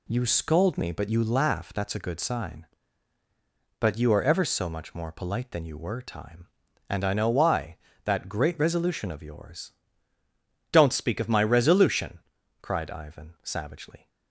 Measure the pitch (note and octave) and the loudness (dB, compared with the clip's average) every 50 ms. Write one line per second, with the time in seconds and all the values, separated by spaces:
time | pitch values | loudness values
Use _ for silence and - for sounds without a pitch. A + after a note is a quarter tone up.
0 | _ - A2+ A#2+ B2 A#2 - - - - D#3+ E3+ G3 F#3 - - - E2+ E2+ - | _ -2 -2 0 0 2 0 0 2 4 4 6 6 4 2 0 -2 -2 -2 -2
1 | G#2 G2 A2+ A2+ A2+ A2 A#2 C3 D3+ D3+ G2+ D#2+ E2 - - - G#2 - - G#2+ | -2 0 2 2 2 2 2 2 2 2 0 -2 -6 -8 -6 -6 -4 -4 -6 -6
2 | - F#2 E2+ - - - B2 A#2+ G#2 F2 - D#2+ E2 _ _ _ _ _ _ _ | -4 -4 -6 -4 -4 -4 -4 -4 -4 -6 -8 -12 -16 _ _ _ _ _ _ _
3 | _ _ _ _ _ _ _ _ _ _ _ _ _ _ _ _ A#2 A2 G2 G#2+ | _ _ _ _ _ _ _ _ _ _ _ _ _ _ _ _ 0 0 2 2
4 | A#2+ A#2+ G#2+ G2+ E2+ C3 E3 F#3 E3+ - - - G2 E2+ D#2+ D#2+ D#2 - _ F2 | 2 4 4 4 4 2 2 2 0 -2 -2 -4 -4 -4 -4 -8 -10 -10 _ -8
5 | E2 E2 - - F#2 F2+ G2 A2+ C3 _ - F2 D#2+ D#2+ D#2 D2+ D#2 F2+ A2 B2+ | -8 -8 -6 -6 -4 -4 -4 -4 -6 _ -6 -6 -6 -6 -8 -8 -6 -6 -8 -8
6 | B2+ - - D#2+ D2+ D#2+ E2 F2 F2+ _ _ _ _ _ _ _ _ _ G2+ F#2+ | -10 -12 -14 -14 -14 -14 -16 -18 -20 _ _ _ _ _ _ _ _ _ -4 -2
7 | F#2+ F#2+ G2 G#2 G#2+ A#2 A#2+ C3+ D#3 E3 C3 E2 C#2+ D#2+ D#2+ _ _ _ _ _ | 0 0 0 2 2 2 2 4 4 4 2 0 -2 -6 -16 _ _ _ _ _
8 | _ G#2+ G2+ F#2+ - F#2+ G#2+ G#2 C3 E3+ E3 - D3 E3+ E3 F3 E3+ F3+ D#3+ - | _ -2 -2 -2 -2 -4 0 0 2 0 2 0 0 0 0 0 0 0 -2 -2
9 | - F#2 D#2+ D#2 D#2 D2+ D2+ D2 - D2 D#2+ - - - _ _ _ _ _ _ | -6 -6 -6 -8 -10 -12 -12 -12 -14 -14 -14 -14 -14 -16 _ _ _ _ _ _
10 | _ _ _ _ _ _ _ _ _ _ _ _ _ _ - E3 D3+ B2+ - - | _ _ _ _ _ _ _ _ _ _ _ _ _ _ 6 6 8 8 4 0
11 | - - - - A2 G2+ A2+ G#2 G#2+ G#2+ A#2+ B2 A#2 C#3 F3+ G3+ G3 C3+ - - | -2 -2 -2 -2 0 2 2 2 4 4 4 4 6 6 6 6 6 4 4 -2
12 | - - - - _ _ _ _ _ _ _ _ - - F2+ E2+ D#2+ D#2 D#2 D#2+ | -6 -6 -10 -18 _ _ _ _ _ _ _ _ -6 -2 -2 -2 -2 -4 -8 -10
13 | D2+ D2+ - - D#2 D#2+ E2 _ _ - - E2+ D2+ D2 - - - - - - | -10 -12 -12 -14 -16 -16 -18 _ _ -8 -6 -6 -6 -8 -12 -14 -16 -18 -18 -20
14 | _ _ _ _ _ _ | _ _ _ _ _ _